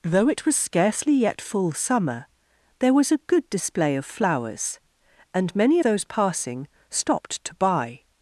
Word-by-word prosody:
Though 190 - +3
it - - -2
was 310 -2 +4
scarcely 215 - +2
yet 245 -6 +1
full 190 -6 -2
summer, 145 - -1 0.5
there 255 0 +4
was 285 +2 +4
a 310 - +4
good 340 -5 +2
display 165 -6 -1
of 135 +1 -5
flowers, 145 - -2 0.5
and 185 -1 -1
many 250 +12 +4
those 210 -7 +1
passing 150 - -2 0.2
stopped - - -2
to 155 - -8
buy. 165 -10 -1
190 Hz, 155 wpm, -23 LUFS, 155-250 Hz, 0.5 s, was